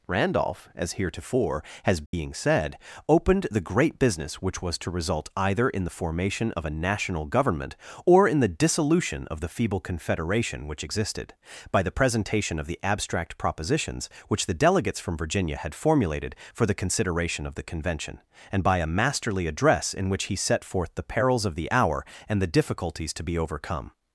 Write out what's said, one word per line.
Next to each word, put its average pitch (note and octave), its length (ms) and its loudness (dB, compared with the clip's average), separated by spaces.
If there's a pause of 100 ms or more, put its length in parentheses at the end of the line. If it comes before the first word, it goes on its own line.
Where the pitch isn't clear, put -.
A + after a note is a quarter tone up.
Randolph, A2 680 0
as - 180 -2
heretofore F2 680 0 (200)
has F2+ 180 4
being D2 320 -4
said, F#2+ 440 0 (300)
opened F#3 440 6
the G#2 100 2
great G#2 380 2
business D#2 420 0
which F#2 200 -2
was F2 180 -2
to - 120 -6
result E2 460 -2
either G2 320 2
in F#2+ 160 -2
the E2+ 60 -2
formation F#2 640 -2
of D#2 120 -4
a D#2 60 -2
National E2+ 540 -2
government D#2 500 0 (300)
or F#3 220 8
in D3+ 120 2
the A#2+ 80 6
dissolution D3 800 0
of D#2 140 -8
the E2+ 80 -4
feeble G#2 320 -2
Confederation F2 840 -2
which D2+ 180 -8
existed, D#2 500 -6 (380)
by G2+ 100 4
the F2 100 0
presentation G#2+ 680 0
of C#2+ 80 -6
the E2+ 160 -8
abstract G2 540 -2
propositions E2+ 680 -2 (200)
which - 180 0
the F#2+ 80 -2
delegates C#3 460 2
from E2+ 180 -4
Virginia E2 380 0
had D2+ 180 -6
formulated E2 640 0 (160)
for - 140 2
the G2 80 0
consideration E2+ 720 0
of C#2 80 -6
the - 100 -8
Convention, D#2+ 560 -6 (320)
and G2 100 2
by F#2 160 4
a D#2+ 80 2
masterly F#2+ 640 0
address F2+ 460 2
in F#2+ 160 -2
which F#2+ 160 -2
he G2 100 -4
set - 280 0
forth F2 320 -4
the F2+ 80 -4
perils B2+ 420 0
of D#2+ 100 -2
the D#2+ 160 -4
hour F2 340 2 (220)
and G2+ 140 2
the F#2 60 2
difficulties E2 680 -2
to E2+ 100 -8
be E2+ 140 -2
overcome. D2+ 540 -4 (220)